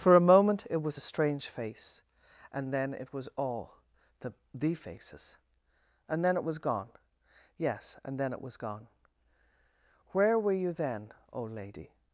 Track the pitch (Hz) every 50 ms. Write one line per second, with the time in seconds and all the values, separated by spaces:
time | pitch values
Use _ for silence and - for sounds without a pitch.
0 | - 185 180 175 175 175 185 196 202 208 208 196 - - - 160 151 151 143 147
1 | - - - - 156 147 143 143 - - - - 117 110 113 - - - - -
2 | _ _ _ _ _ _ - - - - - 139 139 131 135 135 131 135 135 -
3 | 127 - - 139 131 135 _ - 143 131 120 113 92 - - _ _ _ _ _
4 | _ _ _ _ - 123 - _ _ _ - 127 147 160 170 - - - 85 -
5 | - - 78 76 - - - _ _ _ _ _ _ _ _ _ _ _ _ _
6 | _ - 156 165 175 180 180 - - 160 156 156 - 151 117 101 110 120 _ -
7 | _ _ _ _ _ _ _ - - _ _ - 165 139 107 107 - - - -
8 | - 135 135 131 139 131 123 - - 123 - - - 110 104 107 113 - _ _
9 | _ _ _ _ _ _ _ _ _ _ _ _ _ _ _ _ _ _ _ _
10 | _ _ - 190 202 214 226 226 208 208 190 190 185 180 165 - 160 135 117 104
11 | 104 110 - - _ _ - 127 120 110 113 110 98 101 98 92 76 - _ _
12 | _ _